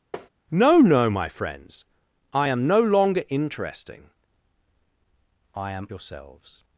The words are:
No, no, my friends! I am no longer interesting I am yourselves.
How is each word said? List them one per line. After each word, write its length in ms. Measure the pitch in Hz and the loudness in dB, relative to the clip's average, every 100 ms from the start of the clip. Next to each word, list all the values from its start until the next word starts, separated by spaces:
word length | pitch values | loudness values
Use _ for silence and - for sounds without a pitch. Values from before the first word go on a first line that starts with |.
| _ - - _ _ | _ -18 -18 _ _
No, 280 | 165 262 349 | 2 4 6
no, 320 | 220 139 117 | 6 6 2
my 180 | 98 80 | 0 -6
friends! 560 | - 90 71 - - _ _ _ _ _ | -8 -10 -10 -18 -20 _ _ _ _ _
I 160 | 139 143 | -4 -2
am 180 | 123 131 | -2 2
no 140 | 208 | 2
longer 440 | 233 202 196 180 - | 2 2 2 -2 -4
interesting 760 | 135 151 - 85 - - - - _ _ _ _ _ _ _ _ _ _ _ _ _ _ | -4 -4 -6 -10 -10 -18 -20 -20 _ _ _ _ _ _ _ _ _ _ _ _ _ _
I 180 | 101 98 | -12 -10
am 180 | 95 101 | -10 -12
yourselves. 760 | 98 - 73 69 69 - _ _ | -14 -14 -14 -18 -20 -20 _ _